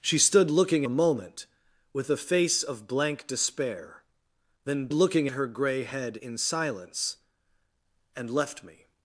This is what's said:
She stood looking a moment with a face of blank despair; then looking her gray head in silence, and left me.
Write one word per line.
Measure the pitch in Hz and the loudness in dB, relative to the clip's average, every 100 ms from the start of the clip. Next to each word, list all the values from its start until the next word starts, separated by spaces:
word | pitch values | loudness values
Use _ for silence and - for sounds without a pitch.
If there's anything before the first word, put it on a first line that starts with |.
She | - 156 | 2 4
stood | - 202 170 | 6 6 6
looking | 151 190 160 | 4 4 2
a | 135 | 2
moment | 131 170 131 90 - - _ _ _ _ | 2 2 2 -6 -16 -18 _ _ _ _
with | 139 131 | -6 -2
a | 143 | -2
face | - 180 175 - | 2 2 2 0
of | - 117 107 | -2 -8 -4
blank | 127 151 143 - | -2 0 -2 -8
despair; | 127 - - 131 92 82 - _ _ _ _ _ _ | -4 -2 -2 -4 -4 -12 -20 _ _ _ _ _ _
then | 139 143 131 | -6 -4 -2
looking | 151 180 170 139 | 2 4 4 0
her | 135 131 | -2 -4
gray | 113 135 131 | -2 -2 -2
head | 113 135 123 110 | -4 -6 -8 -8
in | 127 113 | -10 -4
silence, | - 135 107 92 87 - - - _ _ _ _ _ _ _ _ _ | -2 -2 -2 -4 -10 -6 -6 -8 _ _ _ _ _ _ _ _ _
and | - 120 | -12 -4
left | 135 143 - | -2 -2 -8
me. | 87 80 _ _ | -20 -20 _ _